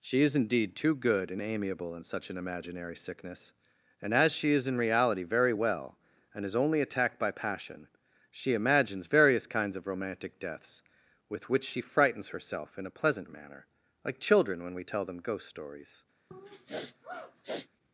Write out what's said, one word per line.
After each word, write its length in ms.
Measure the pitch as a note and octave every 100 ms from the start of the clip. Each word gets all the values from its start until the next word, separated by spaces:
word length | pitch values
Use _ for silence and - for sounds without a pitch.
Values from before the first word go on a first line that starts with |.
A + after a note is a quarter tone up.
She 220 | - C3
is 120 | D3
indeed 400 | C#3 A2 A#2+ G#2
too 200 | - D#3
good 340 | D3 B2 G2+ F2+
and 120 | F#2+
amiable 540 | G#2+ A2 G2 F2 F2
in 80 | E2+
such 280 | E2+ F#2 -
an 60 | F#2
imaginary 580 | F#2 F2 E2+ F2 F2
sickness; 580 | E2 - F2 F2+ F2+ - _ _ _ _ _
and 140 | G#2
as 180 | A#2+ D#3
she 180 | - D3+
is 160 | D3 C3
in 80 |
reality 460 | B2 A#2 A2+ B2 F#2+
very 320 | F2 A#2 B2+
well, 460 | G#2+ A2+ F2 C2 _ _ _ _
and 120 | G#2+ G2
is 100 | A2
only 240 | D3 D#3
attacked 380 | C3+ C3 B2 -
by 140 | G#2+
passion, 560 | - G#2+ F#2+ - D2 D2+ _ _ _ _
she 220 | - C3+
imagines 540 | A2+ A2+ C#3+ A2+ G2 E2+
various 380 | D3+ D3 A#2+ -
kinds 300 | A2+ G#2 F#2
of 100 | F#2+
romantic 540 | F#2+ F#2+ F#2 F#2 _
deaths, 440 | F2+ D2+ - - _ _ _ _ _
with 220 | G2+ -
which 140 | C3
she 180 | - A#2+
frightens 480 | - - C#3 A2 -
herself 480 | F2+ - F#2 D2+ -
in 80 | F#2+
a 100 | -
pleasant 340 | D#3 A2+ -
manner, 360 | D2 D2 C#2 _ _ _ _
like 180 | - -
children 440 | - G#3 A#2+ F2
when 100 | F2
we 120 | F2+ F2+
tell 180 | G#2
them 140 | F#2 F2
ghost 320 | G2+ G2+ -
stories. 520 | - D2 D2 D2 - _ _ _ F#4 G4 G4 - - - _ - F5+ C#5+ _ - - - _ _